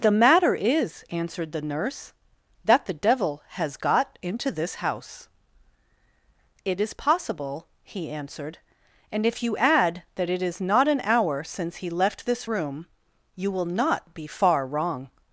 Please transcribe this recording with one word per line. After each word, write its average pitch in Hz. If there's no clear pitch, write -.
"The 220
matter 247
is," 233
answered 165
the 156
nurse, 151
"that -
the 170
devil 196
has 151
got 175
into 202
this 160
house." -
"It 185
is 214
possible," 156
he 170
answered; 147
"and 214
if 226
you 233
add 202
that 175
it 180
is 180
not 208
an 294
hour 180
since 175
he 170
left 180
this 240
room, 165
you 190
will 185
not 220
be 156
far 151
wrong." 143